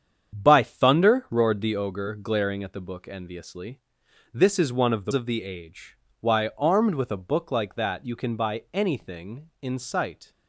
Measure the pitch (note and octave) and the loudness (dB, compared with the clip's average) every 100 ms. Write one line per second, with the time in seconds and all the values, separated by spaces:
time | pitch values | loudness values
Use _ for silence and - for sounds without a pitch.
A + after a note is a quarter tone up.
0 | _ _ _ G#2 G2 D3 A2 _ C3 D3+ | _ _ _ 2 6 6 6 _ 4 6
1 | G3 B3+ - A#2 A2+ G#2+ A2 G2+ G2+ F#2+ | 6 4 0 2 2 2 0 -2 -2 -4
2 | G2+ G#2+ G#2 G#2+ G2+ G2 G2 G2+ F#2 F2+ | -8 -8 -2 0 0 -2 -8 -10 -10 -12
3 | - F#2+ F2 F2 - F2+ G2 C#3 _ _ | -12 -14 -12 -14 -14 -14 -14 -14 _ _
4 | _ _ _ A#2 G3 - D3 B2 B2 A2 | _ _ _ 2 2 4 -2 2 2 2
5 | F#2+ C3 A#2+ A2+ F#2+ F2+ E2 - - _ | -2 -2 -2 -6 -6 -12 -14 -20 -20 _
6 | _ _ A2+ A2 G#2+ - D3 G3 A3+ D3 | _ _ 0 2 0 0 2 4 2 0
7 | B2 G2+ F#2 D#3 E3+ B2 G#2 - G#2 F2+ | -4 -6 -2 -4 -2 -4 -4 -4 -4 -4
8 | A#2+ A#2 A#2+ A2+ A2 A2 _ F#3+ G#3 C3 | -8 -6 -4 -2 -4 -4 _ -4 -2 -4
9 | - F2 F2+ B2 D#3+ _ C3 B2+ - F#3+ | -8 -12 -12 -14 -18 _ -8 -8 -6 -6
10 | A2+ D#2 - _ | -6 -10 -20 _